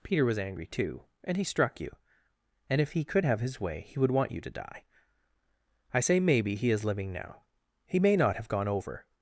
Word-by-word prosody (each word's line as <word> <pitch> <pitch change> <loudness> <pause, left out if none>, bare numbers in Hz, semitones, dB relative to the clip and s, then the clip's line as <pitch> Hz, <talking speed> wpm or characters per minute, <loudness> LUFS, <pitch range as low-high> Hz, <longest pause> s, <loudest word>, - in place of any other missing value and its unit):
Peter 165 -9 +2
was 115 -3 +1
angry, 95 -4 -6
too, - - -5 0.2
and 180 0 -2
he 200 - 0
struck - - +1
you, - - -9 0.7
and 135 +3 +3
if 150 - -2
he 165 - 0
could 195 +7 +1
have 115 -2 +2
his 130 +1 -5
way 85 -6 -5
he - - -13
would 130 -1 +3
want 135 0 +2
you - - -7
to - - -10
die. - - -12 1.1
I 125 - +3
say 180 +9 +4
maybe 120 - +3
he 120 +4 0
is 110 -1 +1
living 100 -2 -3
now. 90 - -11 0.4
He 185 - +1
may 200 +2 +6
not 165 - +3
have 115 -1 -9
gone 100 -1 -1
over." 100 -2 -5
125 Hz, 220 wpm, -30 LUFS, 100-155 Hz, 1.1 s, may